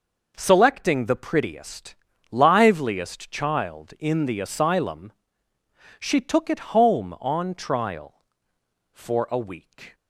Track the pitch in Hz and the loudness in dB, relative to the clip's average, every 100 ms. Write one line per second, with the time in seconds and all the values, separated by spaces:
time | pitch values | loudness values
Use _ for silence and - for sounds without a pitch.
0 | _ _ _ - - 185 254 - 190 139 | _ _ _ -10 4 6 6 4 -2 -2
1 | 113 123 - 160 107 71 - - - _ | -2 -4 0 -2 -2 -10 -18 -18 -20 _
2 | _ _ _ 117 151 190 226 165 127 95 | _ _ _ 4 6 8 6 4 -2 -4
3 | 87 - - - 151 151 92 78 78 - | -8 -12 -16 -6 -4 -2 -4 -10 -20 -8
4 | 151 160 139 104 92 - 156 185 110 78 | -4 -2 -2 -4 -6 -2 0 0 -4 -8
5 | 101 _ _ _ _ _ _ _ - _ | -16 _ _ _ _ _ _ _ -20 _
6 | - 285 - 320 320 311 - 214 233 156 | -4 -2 0 -2 -2 -8 0 4 4 2
7 | 92 85 127 156 180 175 - 131 110 80 | -4 -8 -6 -4 -6 -10 -4 -4 -4 -8
8 | 71 _ _ _ _ _ _ _ _ _ | -14 _ _ _ _ _ _ _ _ _
9 | - 117 117 123 104 82 _ _ - _ | -4 -4 -2 -6 -6 -14 _ _ -20 _